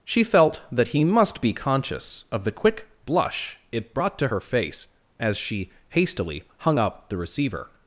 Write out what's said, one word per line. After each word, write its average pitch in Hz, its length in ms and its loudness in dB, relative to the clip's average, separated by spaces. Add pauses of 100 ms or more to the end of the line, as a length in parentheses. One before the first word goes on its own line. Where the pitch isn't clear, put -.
She - 200 2
felt 170 380 4 (100)
that 120 180 2
he 147 140 2
must 202 380 2
be 113 120 2
conscious - 760 -4
of 107 120 -4
the 107 80 0
quick - 380 0 (160)
blush - 520 -2 (140)
it 113 220 -6
brought 175 260 -2
to 135 100 0
her 110 140 -2
face - 580 -4 (200)
as 107 180 0
she 98 340 -6 (180)
hastily 87 540 -2 (160)
hung 151 200 2
up - 320 -2
the 98 80 -4
receiver. 87 520 -4 (160)